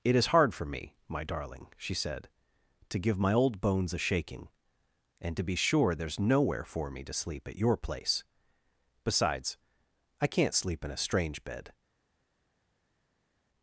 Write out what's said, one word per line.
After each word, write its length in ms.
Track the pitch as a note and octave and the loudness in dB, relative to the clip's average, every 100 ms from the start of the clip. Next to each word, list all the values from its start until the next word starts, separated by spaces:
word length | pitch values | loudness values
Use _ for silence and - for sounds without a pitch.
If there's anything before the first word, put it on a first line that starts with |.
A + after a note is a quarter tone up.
"It 120 | B2 | 4
is 120 | B2+ - | 4 6
hard 260 | E3 C#3+ | 6 4
for 120 | - | 2
me, 300 | D2 C#2 - _ _ | -6 -6 -10 _ _
my 160 | D#3+ | -8
darling," 440 | D#3+ E3+ C#3 - - - | -4 -6 -6 -12 -18 -14
she 160 | - | -6
said, 340 | F2+ E2 C2+ - _ _ _ _ _ - | -4 -2 -6 -10 _ _ _ _ _ -6
"to 80 | G#2 | 0
give 220 | G#2+ F#2+ | 0 4
my 140 | G2 | 4
old 280 | A2+ C3 G2+ | 6 4 2
bones 320 | G#2+ F#2+ F2+ | 0 2 0
a 60 | F2 | -2
shaking; 500 | - F#2 - B1 - _ _ _ _ _ _ _ | 0 -2 -2 -12 -14 _ _ _ _ _ _ _
and 160 | F2 D#2+ | -6 -2
to 60 | |
be 120 | F2 | -2
sure 380 | F2+ - D#3 A2+ | 0 2 4 4
there's 260 | D#2 D#2+ - | 2 -4 0
nowhere 440 | G2+ C3+ A#2 B1 | 2 4 2 0
for 260 | - E2+ C#2+ | -4 -6 -6
me 140 | C2+ | -8
to 100 | C#2 | -8
sleep 340 | D2 - D2+ - | -6 -6 -8 -10
at 80 | |
your 220 | - A2+ A2 | 0 2 2
place: 460 | - C#2 - - - _ _ _ _ _ _ _ | -2 -6 -4 -4 -6 _ _ _ _ _ _ _
besides, 560 | - - E2+ C2+ - - _ _ _ _ _ _ | -2 2 2 0 -6 -12 _ _ _ _ _ _
I 60 | |
can't 300 | D3 - C3 | 0 2 2
sleep 280 | - F#2 D#2+ | 2 -2 -4
in 60 | D2 | -6
a 80 | C#2+ | -6
strange 460 | - F#2+ D#2+ D2 | 0 0 0 -4
bed. 320 | - B1 - _ _ _ _ _ _ _ _ _ _ _ _ _ _ _ _ _ _ _ | -10 -10 -12 _ _ _ _ _ _ _ _ _ _ _ _ _ _ _ _ _ _ _